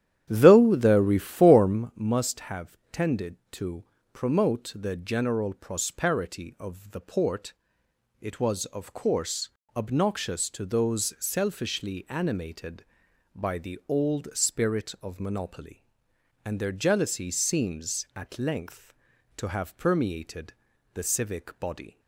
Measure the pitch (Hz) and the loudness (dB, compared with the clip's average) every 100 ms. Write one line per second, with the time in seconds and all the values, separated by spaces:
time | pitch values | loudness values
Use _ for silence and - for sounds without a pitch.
0 | _ _ _ 110 147 214 233 160 117 104 | _ _ _ 10 12 12 8 4 6 6
1 | 101 101 - - 175 127 95 107 117 - | 6 2 -2 6 10 10 8 0 -4 -4
2 | 110 120 123 - - 95 87 _ _ - | 0 0 -2 -8 -10 -10 -10 _ _ -4
3 | 170 120 87 90 _ - 95 85 - _ | -2 -2 -4 -12 _ -8 -8 -8 -16 _
4 | _ - 123 165 196 120 - 107 98 90 | _ -6 -2 0 0 -2 -8 -10 -8 -8
5 | 92 113 123 113 101 95 - 92 - - | -4 -2 0 -2 -4 -8 -10 -8 -8 -4
6 | 175 139 87 - 85 - 101 92 101 92 | -2 -2 -4 -10 -14 -12 -14 -14 -14 -16
7 | - - 151 95 - _ _ _ _ _ | -6 -2 -2 -4 -12 _ _ _ _ _
8 | _ _ 110 - 120 98 - 104 - - | _ _ -12 -2 -2 -2 -8 -12 -14 -6
9 | 226 113 - - - _ _ - 110 131 | -2 -2 -2 -8 -10 _ _ -8 -4 0
10 | 202 202 - 85 - - 95 117 117 113 | 0 -2 -8 -6 -8 -8 -4 0 0 -2
11 | - - - - 202 - 117 - 104 95 | -6 -6 -6 -4 -4 -4 -8 -6 -8 -10
12 | - 139 175 98 80 - 85 90 _ _ | -8 -4 -2 -4 -8 -12 -14 -14 _ _
13 | _ _ _ - 98 90 87 90 - 143 | _ _ _ -8 -6 -6 -8 -12 -4 0
14 | 147 147 143 - - - 113 110 - - | 0 -2 -6 -4 -4 0 -2 -2 -6 -14
15 | 98 90 95 101 92 - - - _ _ | -14 -8 -6 -6 -8 -12 -18 -20 _ _
16 | _ _ _ _ 107 104 101 98 165 208 | _ _ _ _ -8 -4 -4 -2 0 2
17 | 143 - 90 - - 165 104 80 82 - | 0 -4 -6 -4 -2 0 -2 -4 -8 -8
18 | - - - - 135 131 - - - _ | -10 -16 -14 -6 -4 -4 -8 -20 -20 _
19 | _ _ _ - 98 98 90 - 170 180 | _ _ _ -10 -6 -6 -6 -4 -2 0
20 | 110 82 80 85 82 _ _ _ _ - | -2 -6 -12 -14 -16 _ _ _ _ -10
21 | 87 - 110 87 - - 90 80 64 _ | -4 -4 -4 -8 -12 -10 -10 -10 -16 _